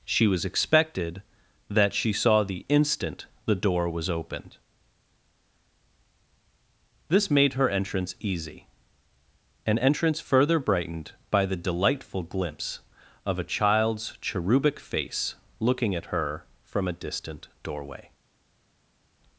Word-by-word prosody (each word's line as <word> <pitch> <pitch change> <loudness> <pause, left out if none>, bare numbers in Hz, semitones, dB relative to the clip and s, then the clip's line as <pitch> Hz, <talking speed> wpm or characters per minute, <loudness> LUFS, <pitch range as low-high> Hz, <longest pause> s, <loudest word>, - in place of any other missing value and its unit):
She 115 - +4
was 95 -4 +1
expected; 95 - +2 0.5
that 100 -1 +4
she 110 - +1
saw 110 +1 +4
the 95 -3 -7
instant 150 +1 +1 0.2
the 105 - +3
door 90 -3 +1
was 85 0 -3
opened. 85 -1 -6 2.5
This 200 +4 +3
made 140 -2 +5
her 130 0 +3
entrance 95 -2 -2
easy 85 -7 -5 1.0
an 110 0 +3
entrance 150 +5 +2
further 145 +3 +4
brightened 85 - -2 0.2
by 100 -1 +3
the 95 0 -2
delightful 95 +4 -1
glimpse 85 -3 -4 0.5
of - - 0
a - - -2
child's 110 +1 +1
cherubic 120 - +1
face - - -3 0.2
looking 120 -3 +1
at 85 - -5
her - - -3 0.2
from 95 -2 -2
a 90 - -1
distant 85 - -8
doorway. 70 -2 -9
100 Hz, 115 wpm, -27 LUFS, 90-130 Hz, 2.5 s, made